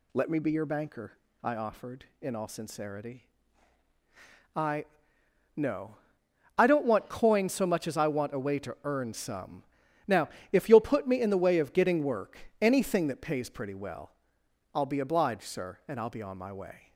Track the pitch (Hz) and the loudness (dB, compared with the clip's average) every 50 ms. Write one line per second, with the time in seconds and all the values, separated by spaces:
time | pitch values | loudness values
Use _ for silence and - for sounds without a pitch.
0 | _ _ _ 120 131 135 160 160 151 156 156 160 156 143 156 151 156 147 - 123 | _ _ _ -2 -2 0 -2 -2 0 0 0 0 -2 -2 -4 -6 -6 -8 -10 -12
1 | 107 101 - _ _ _ _ _ - 117 120 110 110 107 104 - - 123 127 131 | -14 -14 -14 _ _ _ _ _ -6 -6 -4 -4 -6 -6 -8 -10 -14 -14 -14 -14
2 | - _ _ _ - 139 120 107 110 107 - - 110 104 - - 104 104 101 104 | -18 _ _ _ -8 -8 -6 -6 -8 -10 -10 -12 -12 -12 -10 -10 -10 -10 -10 -10
3 | 107 117 123 123 _ _ _ _ _ _ _ _ _ _ _ _ _ _ _ _ | -12 -14 -16 -16 _ _ _ _ _ _ _ _ _ _ _ _ _ _ _ _
4 | _ _ _ - - - - _ _ _ _ 165 156 151 147 151 147 _ _ _ | _ _ _ -20 -20 -20 -20 _ _ _ _ -4 -2 -2 -2 -4 -6 _ _ _
5 | _ _ _ _ _ _ _ _ _ _ _ 156 147 127 104 92 98 104 107 _ | _ _ _ _ _ _ _ _ _ _ _ -4 -4 -2 -4 -6 -10 -12 -16 _
6 | _ _ _ _ _ _ _ _ _ _ _ - 226 247 294 294 - 247 226 196 | _ _ _ _ _ _ _ _ _ _ _ 4 6 6 6 4 6 4 4 4
7 | - - - - 240 226 214 202 190 180 - - 196 180 175 165 - 175 135 160 | 2 -2 -4 2 4 4 4 4 2 -2 -2 -2 0 0 0 0 -2 -4 0 2
8 | 151 156 143 151 143 143 143 135 131 143 143 139 139 127 - _ - 143 143 135 | 2 2 2 0 -2 -2 -4 -4 -2 -2 -2 -2 -4 -8 -12 _ -6 -4 -4 -4
9 | 127 113 104 - - - 107 95 95 - 87 95 - _ _ _ _ _ _ _ | -4 -6 -8 -8 -8 -8 -8 -8 -10 -12 -16 -20 -20 _ _ _ _ _ _ _
10 | _ - 196 175 143 - - - - - - 185 - - 226 220 220 - 269 294 | _ 2 2 2 2 0 -6 -20 -8 0 0 2 8 10 8 8 10 6 0 0
11 | 285 254 254 - 233 214 202 185 180 180 180 165 147 127 - 180 185 180 175 160 | 2 0 0 2 2 2 2 4 4 4 4 4 0 2 2 2 2 4 2 0
12 | 143 143 120 98 95 - - - - - _ _ 214 226 262 277 220 - - 196 | 0 -2 -4 -4 -8 -12 -16 -20 -20 -20 _ _ 4 4 4 4 2 2 0 0
13 | 165 143 123 - - - 156 127 120 - _ - 117 101 98 98 101 92 80 71 | 0 0 -2 -6 -6 -4 -4 -4 -4 -8 _ -10 -10 -8 -8 -10 -10 -10 -10 -12
14 | 78 - _ _ _ _ _ _ _ _ _ _ _ _ _ 151 143 131 147 139 | -14 -16 _ _ _ _ _ _ _ _ _ _ _ _ _ -2 -2 -2 -2 -4
15 | 135 135 160 170 156 127 113 95 - - - - 90 90 95 _ _ - 143 120 | -2 0 2 2 2 2 -2 -6 -10 -12 -10 -10 -10 -10 -12 _ _ -10 -8 -6
16 | 113 117 - 113 104 95 95 92 92 98 98 95 92 - - - - _ _ | -6 -8 -8 -10 -10 -10 -10 -12 -12 -12 -12 -12 -12 -14 -16 -20 -20 _ _